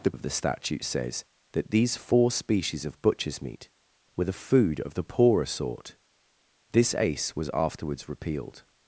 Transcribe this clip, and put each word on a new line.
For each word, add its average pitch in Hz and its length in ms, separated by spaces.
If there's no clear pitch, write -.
The 95 80
of - 120
the 69 80
statute - 540
says, 62 400
that - 180
these 113 260
four 120 340
species 80 540
of 76 160
butcher's - 400
meat 60 280
were 87 80
the 92 80
food 95 480
of - 140
the 90 80
poorer 113 420
sort. - 500
This 117 220
ace 80 400
was 78 180
afterwards 76 560
repealed. 71 540